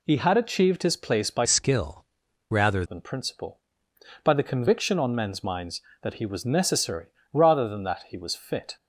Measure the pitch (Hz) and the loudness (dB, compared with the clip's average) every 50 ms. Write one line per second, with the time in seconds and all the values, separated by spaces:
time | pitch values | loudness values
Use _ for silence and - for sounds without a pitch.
0 | _ - 151 127 - 170 202 233 226 - - - 190 185 180 - - 170 - - | _ 0 0 2 4 2 2 2 0 0 2 2 4 4 4 2 0 -2 -2 -2
1 | - - 120 107 107 - - - 120 - - - - 135 135 117 85 - - - | -2 0 0 0 0 -2 0 0 2 2 2 2 2 2 2 2 0 -4 -10 -18
2 | _ _ _ _ _ _ _ _ _ _ 113 104 101 107 98 95 90 - 90 87 | _ _ _ _ _ _ _ _ _ _ 2 4 4 4 2 0 -2 -4 -6 -12
3 | _ - - 135 135 - - - 90 85 - _ _ _ _ _ _ _ _ _ | _ -8 -8 -6 -8 -8 -10 -10 -12 -12 -12 _ _ _ _ _ _ _ _ _
4 | - - - - _ 156 147 139 - - 139 127 120 170 233 - - - 202 175 | -20 -20 -20 0 _ 2 2 2 0 0 -2 0 2 2 2 2 2 -2 0 0
5 | 139 123 120 120 110 101 95 - - 98 92 90 87 85 - - _ - _ _ | 0 0 0 -2 -2 -4 -6 -6 -6 -6 -6 -6 -8 -10 -12 -14 _ -18 _ _
6 | - 110 - - 113 101 98 90 - 120 139 175 180 - 156 135 - - 95 82 | -8 -8 -6 -6 -6 -6 -6 -6 -4 0 0 0 0 0 0 -2 -2 -4 -6 -8
7 | - _ _ _ _ _ - 143 165 160 160 143 120 107 104 101 95 92 87 - | -10 _ _ _ _ _ 2 6 6 6 6 4 0 -2 -4 -4 -4 -4 -4 -6
8 | - - - 92 90 85 - - - - 160 120 - - - _ _ | -8 -16 -14 -12 -8 -10 -10 -10 -8 -8 -8 -8 -8 -12 -18 _ _